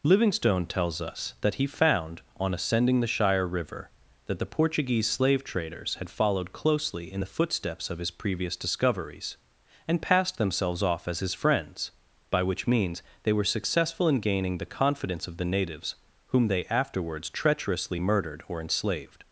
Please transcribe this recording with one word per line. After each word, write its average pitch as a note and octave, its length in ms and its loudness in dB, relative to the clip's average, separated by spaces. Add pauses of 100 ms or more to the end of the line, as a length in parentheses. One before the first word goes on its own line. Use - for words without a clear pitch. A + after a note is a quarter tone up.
Livingstone D3+ 600 4
tells E2+ 340 0
us - 420 -8
that G#2 140 2
he C#3 120 0
found, F2+ 560 0 (140)
on F#2+ 180 0
ascending B2 460 2
the A#2+ 60 0
Shire G2 380 2
river, F2 460 -6 (340)
that F#2+ 140 -2
the - 80 0
Portuguese C3 600 2
slave C3+ 360 2
traders - 520 -4
had - 140 -8
followed G2 420 2
closely F#2 640 0
in F#2+ 80 0
the F#2+ 60 0
footsteps - 640 -4
of F2 80 -2
his E2+ 120 -4
previous F2+ 460 -4
discoveries, F2+ 800 -2 (540)
and E3+ 120 2
passed F#3 360 2
themselves F2+ 440 0
off F2 240 0
as F2 140 -4
his F#2 140 -2
friends, G2+ 580 -2 (380)
by F#2 120 2
which F#2 240 0
means G2+ 360 0 (220)
they G#2+ 100 2
were G#2 100 2
successful E3 640 0
in C3+ 140 4
gaining F#2+ 360 0
the E2 140 -8
confidence A#2 560 -2
of E2 80 -10
the F2+ 80 -2
natives F2 520 -2 (320)
whom B2 200 2
they F#2 200 0
afterwards F2 640 -2
treacherously F#2 680 -2
murdered F2 500 0
or E2 140 -4
enslaved. D#2+ 680 -4